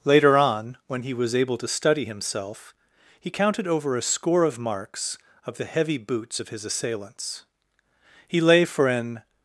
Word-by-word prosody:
Later 145 -1 +8
on, 125 -3 +2
when 125 -2 -6
he 130 +1 -6
was 120 0 -2
able 125 -1 +1
to 120 - -8
study 150 +2 +2
himself, 105 -1 -7 0.5
he 180 - -9
counted 205 +3 0
over 150 -5 -1
a 120 - -2
score 170 +7 +2
of 150 -7 0
marks 110 -5 -5 0.3
of - - -9
the - - -5
heavy 160 -1 -1
boots 120 -1 -5
of - - -8
his 110 -2 -10
assailants. 105 -2 -5 0.8
He 170 - +1
lay 170 +1 +8
for 145 -4 +1
an 120 -2 -2
130 Hz, 170 wpm, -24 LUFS, 115-155 Hz, 0.8 s, Later